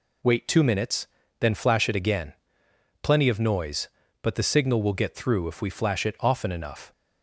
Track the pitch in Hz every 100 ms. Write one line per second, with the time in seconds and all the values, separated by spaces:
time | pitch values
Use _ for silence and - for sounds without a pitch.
0 | _ _ 123 120 - 165 143 98 117 -
1 | - _ _ _ 117 107 131 113 - 104
2 | 95 98 73 - _ _ _ _ _ _
3 | - 151 131 104 113 98 78 76 - _
4 | _ _ 117 - - 151 131 117 104 98
5 | 104 - 131 107 82 - 101 - 110 92
6 | 107 - 120 127 101 87 76 67 - _
7 | _ _